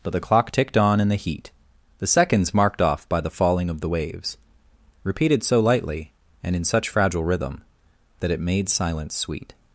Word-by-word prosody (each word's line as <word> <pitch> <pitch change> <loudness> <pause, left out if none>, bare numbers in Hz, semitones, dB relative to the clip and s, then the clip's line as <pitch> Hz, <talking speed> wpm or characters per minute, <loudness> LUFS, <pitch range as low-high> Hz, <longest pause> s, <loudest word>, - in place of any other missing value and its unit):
But - - -6
the - - 0
clock 115 +1 +2
ticked 130 -3 0
on 105 -1 +5
in 105 0 +2
the 105 - +2
heat, 85 -7 -7 0.5
the - - -5
seconds 110 - +4
marked 100 0 +2
off - - +1
by 85 - 0
the 80 0 -6
falling 90 -1 +1
of 80 -2 -7
the 80 - -4
waves, 80 -2 -5 0.7
repeated 140 +6 +1
so 120 - +3
lightly, 80 -10 0 0.3
and 90 0 -2
in 85 -1 -3
such 115 +6 +1
fragile 90 -6 +1
rhythm, 85 -6 -3 0.6
that - - -3
it - - -2
made 95 +3 -1
silence 85 -6 -1
sweet. - - -6
95 Hz, 190 wpm, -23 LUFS, 85-110 Hz, 0.7 s, on